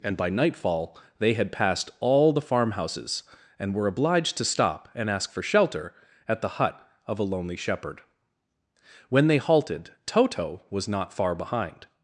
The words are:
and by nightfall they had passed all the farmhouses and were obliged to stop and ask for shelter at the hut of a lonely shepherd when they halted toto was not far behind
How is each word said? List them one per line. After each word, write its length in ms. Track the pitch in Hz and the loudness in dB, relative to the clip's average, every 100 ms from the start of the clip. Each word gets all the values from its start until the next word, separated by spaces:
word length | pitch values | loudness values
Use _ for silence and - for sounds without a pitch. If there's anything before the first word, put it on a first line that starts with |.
and 140 | 104 95 | -4 -2
by 120 | 90 | -2
nightfall 680 | 98 165 - 92 82 85 - - _ | 0 0 0 -2 -2 -4 -12 -20 _
they 140 | 107 | 0
had 180 | 113 98 | 2 -2
passed 380 | - 101 90 - _ | 0 0 0 -4 _
all 340 | 120 139 156 | 2 4 4
the 100 | 147 | 2
farmhouses 840 | - 123 117 101 82 - 57 - _ - _ _ | 0 0 0 -2 -6 -6 -8 -10 _ -20 _ _
and 160 | 101 | -4
were 120 | 98 104 | 0 -2
obliged 520 | 107 151 175 165 - | 0 2 2 0 -4
to 60 | |
stop 440 | 120 - 104 78 - | -4 2 0 0 -12
and 160 | - 107 | -6 -4
ask 200 | 98 - | -2 -4
for 120 | - | -8
shelter 520 | - 208 180 - 85 _ _ _ - | 2 2 2 -2 -10 _ _ _ -6
at 140 | 113 | -4
the 140 | 101 - | -4 -2
hut 280 | 113 - _ _ - | -2 -2 _ _ -8
of 140 | 107 | -4
a 40 | |
lonely 320 | 101 92 87 87 | -2 -2 -4 -6
shepherd 460 | - 92 76 - _ _ _ _ _ _ _ _ _ - _ | -6 -6 -6 -14 _ _ _ _ _ _ _ _ _ -20 _
when 200 | 131 156 | 4 6
they 100 | 147 | 4
halted 520 | - 156 - 80 82 _ - | 4 4 4 -8 -10 _ 0
toto 560 | 214 247 - 80 85 _ | 2 2 0 -6 -8 _
was 180 | 98 101 | -6 -2
not 240 | 101 87 | -4 -4
far 220 | - 92 | -2 0
behind 520 | 85 85 120 95 - - _ | 0 -4 -4 -4 -10 -20 _